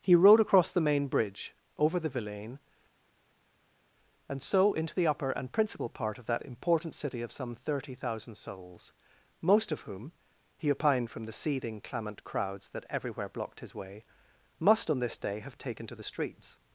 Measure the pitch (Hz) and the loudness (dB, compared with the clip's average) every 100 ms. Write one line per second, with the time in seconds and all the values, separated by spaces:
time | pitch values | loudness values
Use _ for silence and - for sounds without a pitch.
0 | - 175 196 220 214 190 160 175 156 147 | 8 10 10 10 8 6 6 2 2 2
1 | 139 131 104 98 - _ _ - 156 175 | 2 2 0 -4 -14 _ _ 0 0 0
2 | 151 135 104 104 107 135 _ _ _ _ | -2 -4 -4 -6 -8 -12 _ _ _ _
3 | _ _ _ _ _ _ _ _ _ _ | _ _ _ _ _ _ _ _ _ _
4 | _ _ - 139 - 190 202 170 160 - | _ _ -8 -8 0 4 4 2 -2 2
5 | 165 147 135 - 131 - 220 - 131 - | 2 2 -2 -2 -2 0 0 -2 -6 -2
6 | 110 107 117 120 - 123 - 165 160 - | -4 -4 -2 -2 -4 -6 2 2 0 -6
7 | 139 120 117 - 123 117 - 143 135 127 | -6 -4 -6 -6 -8 -6 -4 -4 -6 -6
8 | 127 110 117 107 - 95 90 87 - _ | -4 -4 -8 -10 -10 -10 -12 -16 -20 _
9 | _ _ _ _ - 214 - 151 - 95 | _ _ _ _ 2 2 2 -6 -6 -10
10 | 131 _ _ _ _ _ 147 135 151 131 | -10 _ _ _ _ _ -2 2 2 2
11 | 117 123 110 - 156 139 117 107 - 123 | -2 -6 -8 -4 -2 -2 -4 -8 -8 -6
12 | 107 104 - 131 98 98 - 110 - 135 | -6 -8 -6 -4 -2 -6 -8 -10 -6 -6
13 | 123 110 101 120 104 - 110 107 95 101 | -4 -6 -6 -6 -8 -8 -10 -10 -10 -12
14 | _ _ _ _ _ _ 170 220 - 131 | _ _ _ _ _ _ 4 4 2 0
15 | 120 - 107 104 110 - 135 113 113 117 | 0 -2 -4 -4 -8 -10 -8 -8 -10 -10
16 | - - 139 - - - _ | -10 -6 -6 -6 -16 -16 _